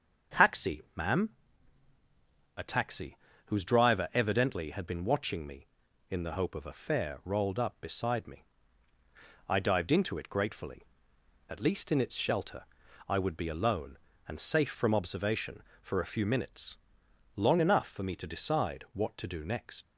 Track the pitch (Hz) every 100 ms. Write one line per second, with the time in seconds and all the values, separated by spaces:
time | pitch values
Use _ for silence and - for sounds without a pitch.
0 | _ _ _ - 202 - 95 76 - -
1 | 82 139 214 _ _ _ - _ - _
2 | _ _ _ _ _ - - 127 113 -
3 | 78 - _ - - 104 87 120 120 101
4 | 87 123 107 104 131 87 78 98 90 87
5 | 92 143 - 90 71 67 - _ _ _
6 | _ 90 82 95 90 80 71 - - 147
7 | 78 69 90 101 98 95 120 _ 82 -
8 | 117 120 - 65 _ _ _ _ _ _
9 | _ - - - - 98 98 92 85 175
10 | - 82 - 98 110 - 76 - - _
11 | _ _ _ _ - 85 127 196 - 147
12 | 120 - - 110 - - - _ - -
13 | - 98 92 82 82 80 113 92 67 69
14 | - _ - 80 - 156 143 - 113 107
15 | 90 90 101 110 - - - - - 95
16 | 82 113 101 127 82 - - - _ _
17 | _ _ _ - 107 170 165 196 - -
18 | 95 - 85 82 - 156 95 69 - -
19 | 110 - 92 85 78 117 - - -